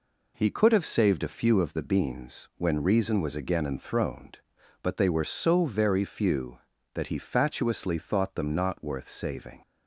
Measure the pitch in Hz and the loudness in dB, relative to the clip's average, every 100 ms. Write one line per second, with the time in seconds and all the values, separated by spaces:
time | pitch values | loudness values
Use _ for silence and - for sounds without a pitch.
0 | _ _ _ _ 110 - 226 214 - - | _ _ _ _ -2 4 4 4 2 2
1 | 104 82 73 - 117 104 82 80 69 95 | 4 2 -2 -2 2 2 2 -4 0 0
2 | 71 62 62 - - _ 85 76 78 113 | 0 -4 -10 -14 -16 _ 0 2 2 2
3 | 107 107 76 71 69 85 73 67 - 117 | 2 -2 -2 -4 -2 0 0 -4 -4 -2
4 | 85 62 - - _ _ _ _ 92 - | -2 -4 -16 -20 _ _ _ _ -6 2
5 | 98 80 78 - 165 180 160 101 107 95 | 2 2 -2 -2 2 2 0 0 2 2
6 | 101 - 101 71 64 60 _ _ _ - | 0 0 0 0 -4 -14 _ _ _ -6
7 | 76 76 - 123 147 - 117 113 92 85 | -4 -6 -2 0 0 0 -2 -2 -2 -4
8 | - 101 95 - 76 78 92 - 73 67 | -2 -2 -2 -4 -2 0 -2 -4 -8 -8
9 | - - 80 67 58 - _ _ | -8 -8 -6 -6 -12 -20 _ _